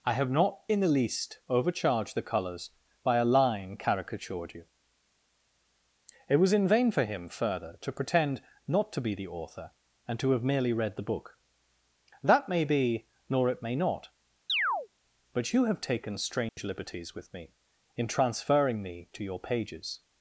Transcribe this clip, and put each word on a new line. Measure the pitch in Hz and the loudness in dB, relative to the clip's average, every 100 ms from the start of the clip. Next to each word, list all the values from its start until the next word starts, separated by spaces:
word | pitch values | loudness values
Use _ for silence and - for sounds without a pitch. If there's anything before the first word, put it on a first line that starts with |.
I | 127 | 0
have | 117 131 | 0 2
not | 135 190 - - | 2 2 0 -2
in | 208 | 2
the | 185 | 4
least | 143 113 - - - - | 4 2 -2 -8 -12 0
overcharged | 127 160 - 156 117 104 | 2 2 0 2 2 0
the | - | -6
colours, | - 107 92 87 - _ _ _ | -2 -2 -2 -8 -12 _ _ _
by | 131 120 | 2 4
a | |
line | 120 131 131 104 95 98 | 6 6 4 0 -6 -4
caricatured | - 98 92 107 - 90 85 | 0 0 -2 -10 -6 -6 -6
you." | 85 85 _ _ _ _ _ _ _ _ _ _ _ _ _ - _ _ | -12 -18 _ _ _ _ _ _ _ _ _ _ _ _ _ -20 _ _
It | 143 | 4
was | 185 | 6
in | 208 185 | 4 6
vain | 220 247 | 4 4
for | 156 | 2
him | 110 98 87 | 0 -2 -8
further | - 113 90 82 - | -4 -2 -2 -6 -8
to | - | -8
pretend | - 135 170 147 135 - _ - | -6 0 2 2 -4 -8 _ -2
not | 175 208 | 0 0
to | - | -4
be | 117 | -4
the | 98 95 | -4 -6
author | 85 78 - 82 _ _ _ - | -8 -10 -12 -14 _ _ _ -10
and | 117 | -2
to | 135 | 0
have | 127 | 0
merely | 127 139 127 | 0 0 0
read | 113 110 - | 0 -2 -4
the | |
book. | 101 98 - _ _ _ _ _ _ _ _ - | -4 -4 -6 _ _ _ _ _ _ _ _ -4
"That | 143 262 277 | 4 4 4
may | 175 | -2
be, | 147 143 127 113 _ _ _ | 2 2 2 0 _ _ _
nor | 131 127 | 2 2
it | 127 | 0
may | 117 131 | -4 -2
not. | 175 87 - _ _ _ - - 1077 784 494 _ _ _ _ | -2 -4 -10 _ _ _ -4 -2 0 -2 -6 _ _ _ _
But | 123 120 | -4 0
you | 247 | 0
have | 233 190 | 2 -2
taken | - 117 110 98 | -2 -4 -4 -6
strange | - - 113 - | -4 -4 -4 -6
liberties | 98 92 92 90 85 101 | -8 -6 -8 -10 -10 -14
with | - | -14
me | 92 82 _ _ _ _ - | -14 -16 _ _ _ _ -6
in | 117 | -4
transferring | - 127 107 - 143 139 110 | 0 0 0 2 2 4 0
me | 95 87 85 | -6 -10 -16
to | - | -8
your | 98 92 | -6 -6
pages." | - 120 107 82 - - _ _ | -2 -2 -2 -8 -12 -14 _ _